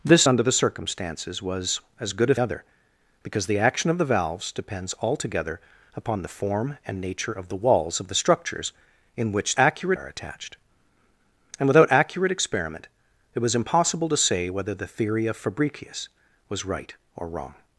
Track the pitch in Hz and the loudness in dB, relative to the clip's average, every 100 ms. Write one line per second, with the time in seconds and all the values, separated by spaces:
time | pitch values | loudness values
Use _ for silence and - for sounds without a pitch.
0 | 143 165 135 123 117 - 117 - 85 - | 8 8 8 4 2 2 0 -2 -10 -8
1 | 87 80 - 87 95 92 92 - _ _ | -8 -8 -10 -8 -6 -4 -4 -6 _ _
2 | 107 95 120 131 120 78 - _ _ _ | -8 0 2 4 2 -4 -12 _ _ _
3 | _ _ - 110 98 101 117 - 175 175 | _ _ -6 -4 0 2 2 2 -2 0
4 | 143 107 82 85 - - - 95 92 - | 2 2 2 -4 -8 -8 -8 -8 -8 -4
5 | 113 139 123 90 80 80 - - _ - | -2 -2 -2 -2 -4 -8 -12 -20 _ -10
6 | - 104 82 - 101 101 127 143 - 95 | -4 -4 -4 -6 -2 -2 -4 -6 -8 -6
7 | 92 92 - 101 92 95 120 98 78 - | -6 -6 -8 -8 -8 -2 4 4 2 -6
8 | 95 - - 170 - - - _ _ _ | -4 -2 4 2 2 -8 -10 _ _ _
9 | _ - 113 101 - - 135 - 180 190 | _ -4 0 0 0 4 4 4 -4 -4
10 | 69 - 76 - - - _ _ _ _ | -4 -12 -12 -14 -16 -18 _ _ _ _
11 | _ _ _ _ _ - 139 147 156 135 | _ _ _ _ _ -2 6 6 8 6
12 | 156 175 185 190 - 101 80 76 - _ | 4 0 -2 -2 -2 -2 -4 -8 -16 _
13 | _ _ _ 117 117 120 110 165 170 170 | _ _ _ -2 0 0 2 2 2 0
14 | 165 151 - 92 90 95 98 98 95 - | -2 0 0 0 -2 -4 -4 -6 -8 -4
15 | 107 110 110 107 110 95 147 - - - | -2 0 -2 -2 -4 0 -2 -2 -14 -12
16 | - _ _ _ _ 101 92 82 64 - | -14 _ _ _ _ -8 -4 -6 -8 -20
17 | _ - 85 82 69 - _ | _ -14 -10 -8 -10 -14 _